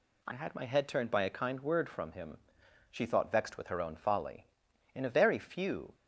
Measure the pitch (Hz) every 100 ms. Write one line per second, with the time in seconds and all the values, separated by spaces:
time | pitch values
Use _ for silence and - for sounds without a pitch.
0 | _ _ - 123 160 139 131 139 139 143
1 | 117 101 95 - 127 135 139 165 - -
2 | 80 90 80 - _ _ - - _ -
3 | 117 104 - 110 - - - 90 85 78
4 | 104 101 71 - - _ _ _ _ 123
5 | 131 135 214 131 - - 190 101 60 -